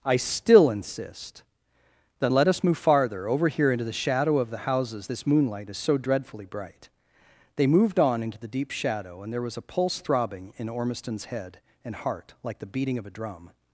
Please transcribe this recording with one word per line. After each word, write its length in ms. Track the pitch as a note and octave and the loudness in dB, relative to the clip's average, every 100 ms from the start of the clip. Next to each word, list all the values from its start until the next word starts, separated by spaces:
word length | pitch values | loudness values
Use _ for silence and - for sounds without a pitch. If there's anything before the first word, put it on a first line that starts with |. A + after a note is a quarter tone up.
"I 120 | C3+ | 2
still 560 | B2+ - - - A3+ D3 | 0 0 -4 8 10 10
insist!" 720 | G#2 F#2 - F2+ - - - _ _ _ _ _ _ _ _ | 2 -6 -12 -12 -14 -18 -20 _ _ _ _ _ _ _ _
"Then 140 | B2 | 2
let 160 | C3 D#3+ | 4 4
us 160 | F3+ | 4
move 140 | F3+ D#3+ | 2 2
farther 500 | - C#3+ B2+ G2 G2+ | 4 4 2 -4 -4
over 220 | C#3 E3 | 0 0
here 240 | - C#3+ | 2 2
into 100 | B2 | 2
the 80 | A2+ | -2
shadow 480 | G#2 - C3 D3+ D3 | -4 -2 0 2 0
of 100 | A#2 | -2
the 100 | A2 | -4
houses; 500 | - C3 B2 A2 - | -2 -2 -2 -8 -8
this 180 | A#2+ | -6
moonlight 460 | C#3+ D3+ C3 G#2 G2+ | 2 2 2 -4 -10
is 60 | G2 | -6
so 180 | - C#3 | -2 -2
dreadfully 480 | C3 C3+ C3 G#2+ | 0 -2 -2 -16
bright!" 460 | F#2+ G#2 F2+ _ - _ _ _ _ _ _ | -10 -10 -10 _ -20 _ _ _ _ _ _
They 100 | - | 0
moved 340 | C3+ E3 A3+ F#3 | 4 6 4 4
on 220 | C#3+ A#2 | 2 2
into 160 | A2+ G#2 | -4 -8
the 100 | A2 | -8
deep 220 | B2+ C#3 | -8 -6
shadow, 540 | - C3+ G#2+ F#2 F2+ | -6 -4 -4 -8 -12
and 100 | G#2 | -8
there 80 | A#2+ | -6
was 160 | A#2+ A2+ | -6 -8
a 100 | - | -6
pulse 320 | - F3+ - | -2 -2 -4
throbbing 540 | - C3 A2+ F#2+ F#2 - | -2 0 0 -6 -14 -10
in 120 | A2+ | -8
Ormiston's 560 | A#2+ A#2+ A#2 - G#2+ | -4 -4 -4 -6 -8
head 360 | - A#2+ F#2 - _ _ | -8 -10 -10 -18 _ _
and 120 | - | -14
heart 400 | A2 C3+ F#2 - _ | -8 -6 -6 -14 _
like 160 | A#2 G#2+ | -12 -10
the 100 | G2+ | -8
beating 300 | B2 C3+ B2 | -4 -4 -4
of 80 | G2+ | -8
a 40 | |
drum. 440 | G2+ A2 F2 F2 _ _ | -10 -10 -10 -20 _ _